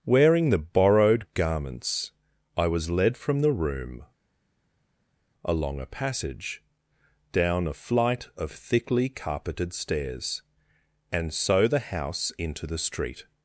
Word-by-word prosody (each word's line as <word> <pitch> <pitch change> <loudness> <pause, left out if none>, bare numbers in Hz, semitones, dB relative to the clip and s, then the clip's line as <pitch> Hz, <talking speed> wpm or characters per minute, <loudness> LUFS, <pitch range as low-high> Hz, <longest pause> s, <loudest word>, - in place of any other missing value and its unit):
Wearing 155 +6 +7
the 100 - +5
borrowed 100 +6 +5
garments, 75 -8 -2 0.5
I 85 - +3
was 85 -1 -1
led 95 +7 +3
from 140 +3 -1
the 150 0 +5
room, 65 - -4 1.4
along 75 -4 -1
a 65 - -7
passage, 130 - -5 0.7
down 85 0 +2
a 75 - -4
flight 120 +1 0
of - - -5
thickly 125 +2 0
carpeted 90 - -5
stairs, 65 -7 -3 0.7
and 85 -2 -1
so 95 +6 +4
the 145 +4 +2
house 85 - -3
into 80 -2 -6
the 80 -1 -5
street. 85 - -3
85 Hz, 120 wpm, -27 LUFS, 80-120 Hz, 1.4 s, Wearing